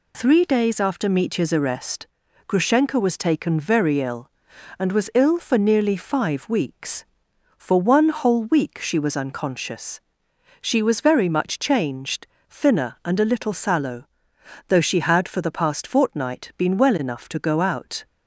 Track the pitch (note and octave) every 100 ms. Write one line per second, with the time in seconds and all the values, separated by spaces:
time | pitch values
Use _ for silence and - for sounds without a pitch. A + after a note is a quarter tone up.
0 | _ - B3 D#4+ F4+ B3+ A3+ A3 G3 F#3
1 | G3+ F#3 F3+ - E3 D#3+ C#3 B2+ - -
2 | - _ _ _ - F#3+ - A#3 C#4 C4
3 | G3 - F3 D#3+ - D#3+ D3 A#3 E3 C#3+
4 | C3 A#2+ B2+ _ _ - - - F#3+ G#3
5 | - A#3+ C#4+ E4+ - A#3 G3+ G#3+ G#3 G3
6 | - C#4 F#3+ C#3 - A3 C3+ _ - -
7 | - _ _ _ _ _ - F#3 F#3+ C#4+
8 | D#4 - B3 A#3 A3 D#4 F3+ - - E3
9 | D3 C#3+ C3+ - C#3+ B2 - A2+ - -
10 | _ _ _ _ _ _ - A3+ G#3+ A3
11 | D4+ D#4 F3+ D#3 - - - C4 D3+ C3
12 | C3+ - - _ _ - D4 G3 B2 -
13 | F3 F#3 G#3+ A#3+ G#3+ G3 G#3 E3+ C3+ A#2+
14 | - _ _ _ - - _ F#3 - F3+
15 | D3 E3+ F3+ F#3 D#3+ - D#3+ C#3+ - C4
16 | D4 D3+ B2+ B2+ - - F3+ F#3+ C4 F3+
17 | C3+ A#2+ - D#3 E3 D#3 F#3 C#3 - -
18 | - _